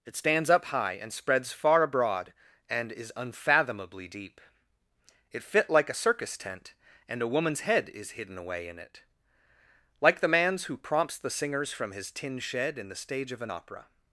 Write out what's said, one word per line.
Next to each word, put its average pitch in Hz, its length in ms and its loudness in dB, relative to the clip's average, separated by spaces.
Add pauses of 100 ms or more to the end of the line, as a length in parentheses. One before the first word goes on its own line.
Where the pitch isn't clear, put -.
It 110 100 -16
stands 156 340 2
up 175 160 8
high 107 280 0
and 104 200 -10
spreads 131 400 2
far 160 300 6
abroad, 120 500 0 (360)
and 117 220 -4
is 117 240 -12
unfathomably 113 920 0
deep. 95 340 -12 (880)
It 120 120 -10
fit - 260 2
like 151 200 6
a - 40 -8
circus - 440 0
tent, - 360 -12 (340)
and 120 140 -6
a 117 60 0
woman's 151 340 0
head 196 280 0
is 104 220 -12
hidden 95 260 -12
away 87 300 -8
in 85 120 -14
it - 240 -20 (1000)
like 175 180 6
the 180 80 2
man's 175 380 2
who 131 100 -4
prompts 151 420 -2
the 139 120 -6
singers 143 420 -4
from 110 200 -6
his 98 200 -12
tin 131 280 -8
shed 131 400 -4
in 101 100 -10
the 95 60 -12
stage 135 360 -6
of 120 120 -8
an 110 80 -6
opera. 98 380 -10 (260)